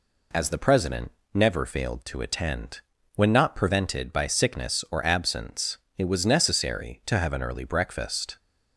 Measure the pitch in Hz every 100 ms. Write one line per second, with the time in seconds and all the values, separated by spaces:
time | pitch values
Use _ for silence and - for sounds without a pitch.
0 | _ _ _ 85 76 82 - 139 78 60
1 | 60 _ _ 98 107 82 65 69 62 58
2 | - 67 58 - 82 62 55 - _ _
3 | _ - 104 117 151 - 95 98 92 -
4 | 64 73 71 - 127 - 60 - - 78
5 | 82 87 82 64 57 - - - _ -
6 | 90 92 98 151 - - 64 58 58 60
7 | - 101 82 67 62 62 64 82 95 -
8 | 58 - - - _ _ _